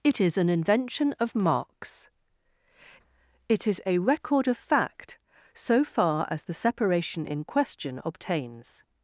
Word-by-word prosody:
It 290 -4 +3
is 180 -5 +3
an 180 -2 +3
invention 245 - +2
of 235 +1 -2
Marx; 190 -7 -2 1.4
it 225 -1 +1
is 205 -3 +2
a 180 -2 +2
record 275 - +1
of 245 -1 +2
fact - - -1 0.4
so 245 +3 +3
far 160 - +1
as 155 - -5
the 170 - -7
separation 175 -7 0
in 150 0 -5
question 150 - -2
obtains. 135 -8 -6
190 Hz, 135 wpm, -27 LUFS, 160-245 Hz, 1.4 s, It